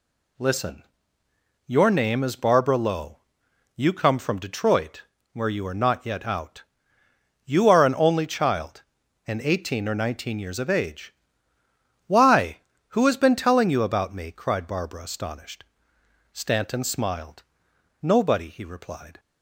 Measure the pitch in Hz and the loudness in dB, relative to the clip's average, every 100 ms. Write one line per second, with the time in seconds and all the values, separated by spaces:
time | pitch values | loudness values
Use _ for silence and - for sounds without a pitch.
0 | _ _ _ _ 131 127 85 69 _ _ | _ _ _ _ -2 0 -6 -12 _ _
1 | _ _ _ _ _ _ - 127 214 180 | _ _ _ _ _ _ -2 2 4 2
2 | 110 120 131 113 113 123 135 131 113 87 | 0 0 -4 -2 4 4 4 0 0 -4
3 | 73 76 _ _ _ _ _ - 143 185 | -10 -18 _ _ _ _ _ -2 -2 2
4 | 147 131 - 98 98 - 226 135 80 - | 2 2 -4 -6 -8 -2 2 2 0 -16
5 | _ _ _ 117 110 104 95 95 127 120 | _ _ _ -6 -4 -4 -6 0 0 0
6 | 113 98 113 92 78 - _ _ _ _ | -6 -6 -6 -6 -8 -20 _ _ _ _
7 | _ _ _ _ - 147 226 175 139 127 | _ _ _ _ -2 4 6 6 6 4
8 | 160 165 156 - 143 90 76 - _ _ | 2 2 -4 -2 -2 -2 -6 -16 _ _
9 | _ _ - 110 143 180 - 120 104 107 | _ _ -10 -6 -2 -2 -2 -4 -4 -2
10 | 113 120 120 107 92 90 131 190 90 76 | -4 -4 -8 -8 -8 -8 -4 -2 -4 -10
11 | - _ _ _ _ _ _ _ _ _ | -20 _ _ _ _ _ _ _ _ _
12 | _ 202 262 202 87 - _ _ _ 214 | _ 4 6 6 2 -8 _ _ _ 2
13 | 262 262 269 247 254 254 208 131 107 107 | 2 4 2 2 2 2 2 0 0 0
14 | 92 98 82 - - 101 85 95 85 85 | -2 -6 -12 -8 -4 -4 -4 -8 -6 -10
15 | 85 - 85 76 - - - _ _ _ | -12 -10 -10 -10 -16 -20 -20 _ _ _
16 | _ _ _ - - 110 - 123 127 - | _ _ _ -12 -2 -2 -2 -6 -6 -2
17 | 104 85 78 - _ _ _ _ _ _ | -4 -4 -10 -20 _ _ _ _ _ _
18 | 151 226 180 101 82 - 87 87 - 82 | 2 2 4 0 -2 -12 -14 -14 -14 -16
19 | 78 - _ _ | -18 -20 _ _